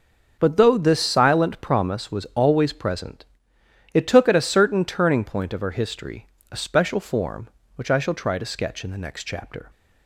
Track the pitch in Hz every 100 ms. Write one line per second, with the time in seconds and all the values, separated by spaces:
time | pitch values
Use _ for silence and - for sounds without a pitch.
0 | _ _ _ _ 160 165 233 247 156 156
1 | - 135 131 160 165 - - 123 92 104
2 | - 104 - - 135 151 151 - 107 90
3 | - - - _ _ _ _ _ _ 240
4 | 240 254 247 180 - 190 208 202 180 -
5 | 175 135 104 104 92 95 98 87 110 -
6 | 69 62 _ _ _ - - 147 180 202
7 | - 117 82 52 117 _ _ - - 135
8 | 139 - - 92 90 - 95 - 95 98
9 | 85 - - 95 - - - _ _ _